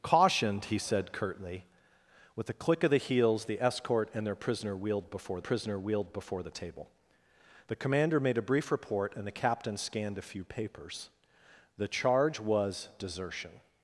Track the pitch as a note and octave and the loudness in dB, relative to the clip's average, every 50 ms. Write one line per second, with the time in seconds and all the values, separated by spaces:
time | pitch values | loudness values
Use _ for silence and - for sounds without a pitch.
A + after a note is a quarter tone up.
0 | - - D#3+ E3 F#3 F#3 - - A#2 G#2+ G2+ G2 - - G#2+ G2 - - A2 G2 | 4 6 6 8 8 6 6 2 2 0 0 -2 -2 -2 -2 -2 0 2 0 0
1 | F#2+ - - - A2 F#2+ E2+ - G2 F2 F2+ F#2 F2+ _ _ _ _ _ _ _ | 0 -2 -4 -4 -4 -4 -4 -8 -8 -8 -10 -10 -12 _ _ _ _ _ _ _
2 | _ _ _ - - - _ - A2 - - _ - - E3 E3 - D#3 C#3+ C3 | _ _ _ -20 -20 -12 _ -8 -6 -6 -8 _ 2 2 4 4 4 4 4 4
3 | - - C3 B2 A#2 A2+ A2 A2 - - G#2+ G2+ B2 B2 - - - - A#2+ A2+ | 2 2 4 6 6 6 4 2 0 -4 -2 0 0 0 0 0 -2 0 2 2
4 | G#2+ - - A2+ G#2+ G#2 G2+ - - C3 A#2 - - G#2 G2 F#2+ G2 G#2+ G#2 G2+ | 2 0 -4 -4 -2 -2 -4 -2 -2 -4 -2 -2 -2 -4 -4 -2 -2 0 0 0
5 | F#2 E2+ - F#2+ - - F#2+ F2 E2+ - B2+ A2 - A2 G2+ G2 F#2+ G#2 G#2+ G#2 | -2 -6 -10 -10 -6 -6 -6 -6 -2 -2 -2 -2 0 -4 -4 -4 -2 0 0 0
6 | G2+ F2 - G2+ - - G2 F#2 E2+ E2 - - F#2+ E2+ D#2+ D#2 D2+ - _ _ | -2 -4 -8 -10 -6 -4 -6 -6 -6 -8 -10 -10 -10 -10 -10 -12 -16 -16 _ _
7 | _ _ _ _ _ _ _ _ - - - - - - A2+ - - C3+ C3+ C#3+ | _ _ _ _ _ _ _ _ -20 -20 -20 -20 -8 -8 -8 -4 0 2 2 4
8 | D3+ E3+ D#3+ D3 C3 C3 A#2+ A2+ G#2 G#2+ C3+ C#3+ D3+ - D#3 C3+ - - A2 G2+ | 4 4 2 2 2 4 2 2 2 2 0 0 2 0 -2 -2 -2 -2 -2 -2
9 | G2 G2+ - - G2 G2+ - - - A#2+ A#2 - - A#2 G#2 G2 - - - A2+ | -2 -2 -4 -6 -8 -8 -6 0 2 2 2 2 -2 -6 -6 -4 -6 -4 -4 -4
10 | G#2+ G#2 G2+ F#2+ F2+ - - G2 F#2 _ - - G#2+ G2+ - - D2 E2 - - | -4 -4 -6 -8 -10 -10 -10 -12 -10 _ -8 -6 -6 -8 -8 -14 -14 -14 -12 -14
11 | - - _ _ _ _ _ _ _ - - - _ _ _ - G#2 G2+ - - | -14 -16 _ _ _ _ _ _ _ -20 -20 -20 _ _ _ -6 -4 -4 -2 2
12 | - C3 B2+ C3 C#3+ D#3 D3+ A2 G#2+ G#2+ G#2+ G#2 G2+ G2+ F#2 - - - - - | 4 4 6 6 4 2 0 -2 0 2 4 4 4 2 -2 -6 -10 -14 -10 -10
13 | G2+ F#2 E2 F2+ F#2 E2+ - - - F2 E2+ - _ _ _ _ | -8 -8 -6 -6 -8 -8 -8 -10 -10 -12 -16 -20 _ _ _ _